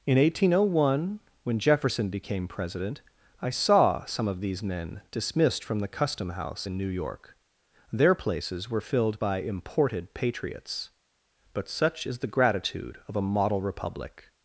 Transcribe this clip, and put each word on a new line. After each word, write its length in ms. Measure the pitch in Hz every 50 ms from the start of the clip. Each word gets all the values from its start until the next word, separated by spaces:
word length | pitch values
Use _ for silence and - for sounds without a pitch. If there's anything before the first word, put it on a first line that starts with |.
| _
In 100 | - 131
eighteen 340 | 131 143 160 160 - 196 180
oh 120 | 170 185 208
one, 560 | 202 180 160 147 135 135 143 165 190 208 214 _ _ _ _ _
when 160 | 123 117 110
Jefferson 500 | - 147 151 143 - 127 - - 107 95
became 380 | 95 98 - - 101 95 90
President, 540 | 87 - - 92 87 - 90 92 101 147 - _ _ _ _ _ _ _ _
I 120 | - 127
saw 520 | 127 - - - 202 196 139 101 80 - -
some 220 | - - - 113
of 140 | 101 95 90
these 220 | 101 98 92 92 101
men 400 | 98 90 87 85 85 - 101 - _
dismissed 520 | - 127 - - - 160 165 127 - - -
from 140 | - 110
the 100 | 104 101
Custom 440 | 101 - - 147 139 - - 95 87
House 360 | 87 92 80 - - - -
in 120 | 98 92
New 100 | 92 98
York; 480 | 95 92 90 80 62 50 - - - - _ _ _ _ _ _ _ _ _ _ _
their 240 | - 110 135 175 190
places 540 | - - 110 87 76 - - 92 87 92 117
were 180 | 117 107 -
filled 340 | - - 127 113 110 110
by 220 | - 113 101 98 95
imported 720 | 85 117 101 90 - - - - 147 123 - 90 87 -
patriots; 760 | _ - 131 120 113 - - - - - _ - - - - - _ _ _ _ _ _ _ _ _ _ _ _ _
but 160 | 107 98 -
such 360 | - - 156 156 - - -
is 120 | - 123
the 160 | 123 - 107 -
gratitude 640 | 135 127 117 101 95 - - - 95 - 62 - - -
of 80 | - 107
a 60 | 104
model 400 | 98 98 101 104 98 104 104 98
Republic. 680 | 95 101 - - - 90 - 73 65 - _ - - _ _ _